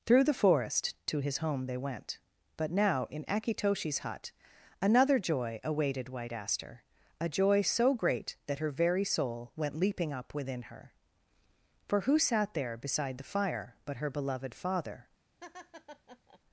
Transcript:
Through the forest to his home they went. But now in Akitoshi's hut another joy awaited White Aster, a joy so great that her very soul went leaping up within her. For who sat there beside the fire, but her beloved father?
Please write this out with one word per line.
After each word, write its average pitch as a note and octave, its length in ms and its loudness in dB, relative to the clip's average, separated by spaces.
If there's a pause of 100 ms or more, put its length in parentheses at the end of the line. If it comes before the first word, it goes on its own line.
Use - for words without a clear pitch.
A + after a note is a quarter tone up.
Through B3+ 160 8
the C4+ 100 4
forest - 600 2 (120)
to D3+ 120 0
his C3+ 180 -2
home C#3 300 -2
they B2+ 100 -4
went. B2+ 420 -6 (380)
But D#3+ 140 -2
now E3+ 380 2
in D3 160 -6
Akitoshi's G3+ 760 0
hut - 320 -8 (500)
another B3 380 6
joy B2 440 -2
awaited C#3 460 0
White A#2+ 240 -6
Aster, A2 500 -6 (360)
a E3 100 0
joy G3 320 4
so A#3+ 320 2
great D3+ 420 0 (120)
that C#3 100 -2
her D3+ 140 -2
very E3+ 320 2
soul A#2+ 520 -2
went D3+ 220 -2
leaping F3 340 0
up C3 220 -8
within B2+ 300 -4
her. - 280 -16 (960)
For G3+ 140 2
who C#4+ 160 4
sat G#3+ 380 0
there B2 220 -2
beside C3+ 420 -4
the - 40 -10
fire, B2 520 -4 (100)
but C#3 120 -6
her C#3+ 120 -2
beloved C3+ 460 -4
father? F3 520 -4 (1500)